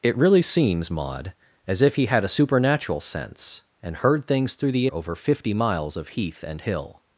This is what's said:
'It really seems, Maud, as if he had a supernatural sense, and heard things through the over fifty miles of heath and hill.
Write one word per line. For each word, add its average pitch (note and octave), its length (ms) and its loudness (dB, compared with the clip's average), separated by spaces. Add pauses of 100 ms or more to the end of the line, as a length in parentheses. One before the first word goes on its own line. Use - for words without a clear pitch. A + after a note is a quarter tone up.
'It A#2 140 0
really F3+ 240 6
seems, F#2+ 480 2
Maud, C#2+ 440 -6 (340)
as F#2 140 0
if C3+ 160 4
he C3+ 100 2
had G#2+ 180 2
a F#2+ 40 -2
supernatural C3+ 720 2
sense, - 600 -10 (200)
and E2 160 -8
heard C#3+ 260 2
things C3+ 300 -2
through C#3 180 -2
the B2+ 200 0
over E2 240 -6
fifty - 380 -2
miles F#2+ 420 0
of D#2 140 -8
heath F2 340 -6
and D#2+ 180 -10
hill. D#2+ 400 -6 (160)